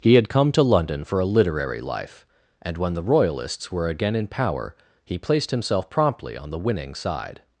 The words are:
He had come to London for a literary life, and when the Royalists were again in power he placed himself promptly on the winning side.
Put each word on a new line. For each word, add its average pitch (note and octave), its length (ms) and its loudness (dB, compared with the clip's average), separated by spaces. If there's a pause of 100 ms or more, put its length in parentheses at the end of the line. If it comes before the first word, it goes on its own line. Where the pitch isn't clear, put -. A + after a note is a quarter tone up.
He A#2 140 8
had A#2+ 140 6
come C#3+ 240 4
to D#3 100 4
London E2 400 2
for G2 160 -2
a F#2 60 2
literary D#2 540 2
life, A#1+ 460 -8 (380)
and E2+ 140 -6
when F2 180 -2
the E2 80 -4
Royalists E2+ 680 0
were E2+ 160 -2
again G#2 280 -2
in A2 120 -2
power D2 480 -4 (300)
he F2+ 120 -6
placed D3+ 340 -2
himself G#2+ 380 -2
promptly F#2+ 480 -2
on D2 140 -10
the D#2+ 80 -6
winning E2+ 360 -4
side. D#2 460 -8 (180)